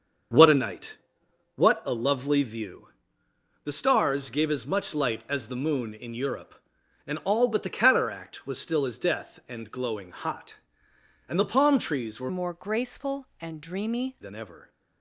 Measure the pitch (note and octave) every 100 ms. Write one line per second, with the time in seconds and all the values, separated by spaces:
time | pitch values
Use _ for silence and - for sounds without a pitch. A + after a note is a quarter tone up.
0 | _ _ _ A#2+ D#3 C#3 A2 F2+ - -
1 | _ _ _ _ _ - F#3 A#3 C#3+ A#2
2 | B2+ C3+ C#3 C#3+ B2 A2+ G2+ E2 - _
3 | _ _ _ _ _ _ - C#3+ C4+ B3
4 | D#3 C#3 A#2+ B2+ D3+ D3+ A#2+ G3 F#3+ D#3
5 | C3 A2+ - C#3+ A2 B2 D3+ C#3+ A2+ G#2+
6 | A#2 A#2 C3+ G#2 E2+ - _ _ _ _
7 | - D3+ F#3 A3 A#3+ G#3 F#3 - A#3+ G#3+
8 | A#2+ G2 F#2 - - B2+ - D#3+ C3 G#2+
9 | F3 A#2 - - - A#2 G#2+ B2+ B2 G#2+
10 | F2+ - E3 - - - _ _ _ _
11 | _ _ - E3 F#3 B3+ D4 C#4 - C#3+
12 | A2+ G#2+ B2+ F#3 F3+ E3+ G3 G#3+ B3+ -
13 | C#4 C#4 C4 _ E3 D#3 D#3+ F#3 A3 A#3
14 | C4 - G3 G#3 G#3+ D#3 - _ _ _